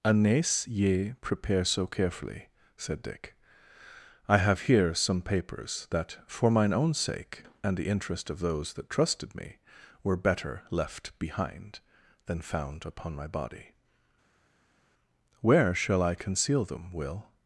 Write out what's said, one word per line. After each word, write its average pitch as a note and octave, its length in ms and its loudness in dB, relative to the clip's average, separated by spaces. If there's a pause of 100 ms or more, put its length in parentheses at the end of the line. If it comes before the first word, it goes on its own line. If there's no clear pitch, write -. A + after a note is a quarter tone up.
"Unless G#2+ 640 4
ye G2 540 2
prepare - 420 0
so F#2 220 0
carefully," - 640 -4 (260)
said - 280 -8
Dick, - 320 -12 (920)
"I G#2 100 6
have F#2+ 240 4
here F#2 340 4
some F#2 260 0
papers - 720 -4
that, E2 340 -4
for - 240 2
mine G#2+ 240 4
own D3+ 220 2
sake, - 480 -6 (200)
and F#2+ 140 0
the F2 100 -2
interest - 420 -2
of D2 100 -6
those D#2 340 -2
that - 160 -12
trusted - 460 -2
me, - 240 -14 (440)
were F#2+ 120 2
better F2+ 560 -2
left - 480 -6
behind F2+ 640 -6 (440)
than E2+ 160 -4
found D2+ 440 -6
upon D#2+ 300 -8
my C#2+ 120 -8
body. - 460 -10 (1700)
Where A2+ 320 6
shall F#2 300 2
I F2 100 2
conceal G2+ 520 -2
them, E2 280 -10
Will?" D#2+ 340 -8 (180)